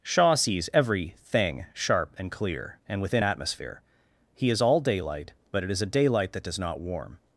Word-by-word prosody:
Shaw 170 -3 +6
sees 100 - +2
every 105 - +2
thing - - 0
sharp - - +1
and 95 -2 -8
clear, - - -5
and 100 0 -4
within 100 +3 +1
atmosphere. 100 0 -2 0.5
He 125 - 0
is 115 +1 +2
all 120 +8 +6
daylight; 90 - -3 0.2
but 100 -2 -1
it 95 - -6
is 100 +1 -1
a - - 0
daylight 115 -5 +2
that 95 - -7
does 90 0 -5
not 85 -3 -4
warm. 90 +1 -8
100 Hz, 185 wpm, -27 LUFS, 90-120 Hz, 0.5 s, Shaw